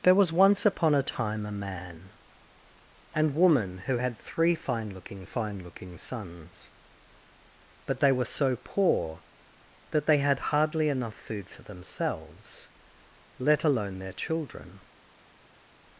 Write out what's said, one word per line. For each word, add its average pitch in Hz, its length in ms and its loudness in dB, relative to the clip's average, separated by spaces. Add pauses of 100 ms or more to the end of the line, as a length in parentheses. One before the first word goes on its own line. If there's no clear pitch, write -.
There 180 120 8
was 180 180 4
once 190 320 6
upon 160 300 4
a 139 80 2
time 107 420 -2
a 104 60 -4
man 92 600 -6 (1000)
and 156 220 2
woman 123 500 4
who 131 120 0
had 123 200 -2
three 165 380 0
fine 113 340 -4
looking 95 360 -10
fine 104 360 -4
looking 90 380 -10
sons, 87 720 -10 (1120)
but 135 160 -2
they 139 120 6
were 127 120 2
so 131 320 0
poor 90 680 0 (680)
that 151 160 0
they 151 120 4
had 139 200 2
hardly 151 500 0
enough 127 260 -2
food - 360 -8
for - 120 -16
themselves, 90 1080 -6 (680)
let 143 260 2
alone 104 340 0
their 95 140 -6
children. 98 680 -6 (1200)